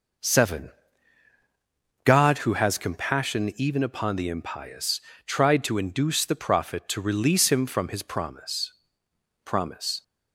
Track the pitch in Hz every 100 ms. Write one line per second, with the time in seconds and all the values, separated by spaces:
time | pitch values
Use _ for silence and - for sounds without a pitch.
0 | _ _ - 135 110 78 67 _ _ _
1 | _ _ _ _ _ _ _ _ _ _
2 | - 135 147 143 120 98 107 - 104 85
3 | - 139 - 113 104 - 139 139 131 -
4 | 107 95 87 85 - 76 65 64 - -
5 | - - - - 139 147 - 107 95 87
6 | 151 151 - 151 - 90 - 87 - -
7 | 101 104 123 180 - 131 131 - 92 98
8 | - - 80 65 - - - _ _ _
9 | _ _ _ _ - 101 82 - - -
10 | _ _ _